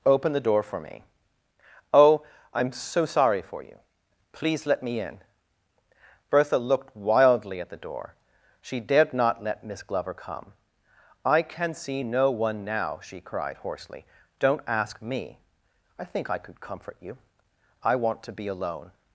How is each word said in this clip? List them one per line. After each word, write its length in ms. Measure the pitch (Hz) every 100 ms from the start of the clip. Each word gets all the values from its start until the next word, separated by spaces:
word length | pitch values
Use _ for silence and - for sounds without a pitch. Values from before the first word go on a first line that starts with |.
"Open 300 | 135 135 156
the 160 | 143 117
door 140 | 107
for 160 | 104 87
me. 240 | 76 - - _ _ _ _ _ _ - _
Oh, 300 | 139 147 156 - - _
I'm 160 | - 131
so 340 | - - 175
sorry 380 | 156 160 127 101
for 180 | 85 76
you. 160 | 65 - _ _ _ _ _
Please 340 | - 160 156
let 160 | 147 139
me 180 | 127 117
in." 200 | 90 64 _ _ _ _ _ _ _ _ - _ _
Bertha 260 | 143 147 139
looked 380 | 120 131 -
wildly 680 | 107 101 113 131 120 101 92
at 80 | 87
the 140 | 80
door, 320 | 82 67 - _ _ _ _ _
she 160 | - 127
dared 340 | 104 139 156
not 300 | 127 117 -
let 220 | 107 -
Miss 180 | 107 98
Glover 320 | - 95 90
come. 400 | 87 - 82 - _ _ _ _ _ _ _ 127
"I 160 | 156
can 320 | 165 - 170
see 280 | 156 - 135
no 300 | 120 123 135
one 340 | 117 110 107
now," 360 | 101 110 82 76
she 220 | - 92
cried, 360 | - 98 71 69
hoarsely. 500 | 95 80 - - - _ _ _
"Don't 220 | 135 139 -
ask 340 | 110 104 -
me." 380 | 110 127 71 60 _ _ _ _ _ -
"I 60 |
think 260 | 185 208 127
I 100 | 90
could 200 | - 85
comfort 380 | - 92 - -
you." 180 | 90 127 _ _ _ _ _ _
"I 140 | 113 127
want 260 | 113 110
to 100 | -
be 140 | 107 101
alone." 440 | 95 90 80 85 _ _